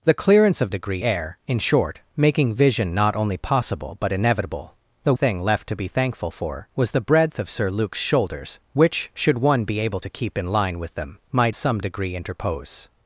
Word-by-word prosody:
The 160 -2 +5
clearance 205 -1 +5
of 100 - 0
degree 95 -1 -5
air, 80 0 -2
in 125 -4 -1
short, - - +2
making 150 -6 +3
vision 120 -9 +3
not 105 +3 +2
only 105 -4 -1
possible - - -2
but 100 - -2
inevitable, 105 +1 -1 0.3
the 140 - +4
thing 125 -8 0
left 105 +3 0
to 110 - -4
be 95 -3 -5
thankful 125 -6 -2
for - - -8
was - - +1
the - - +2
breadth 160 +2 +3
of - - -4
Sir 100 -5 0
Luke's 105 0 -2
shoulders, - - 0
which, 160 +3 +3
should 150 -5 +2
one 135 -2 +3
be 105 0 -3
able 110 -4 -2
to 100 - -9
keep 115 -5 -6
in 95 -3 -3
line 95 -4 0
with 85 -1 -10
them, - - -9
might 120 -3 +2
some 120 -1 0
degree 95 -1 -5
interpose. 90 -2 -6
110 Hz, 200 wpm, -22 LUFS, 95-135 Hz, 0.3 s, The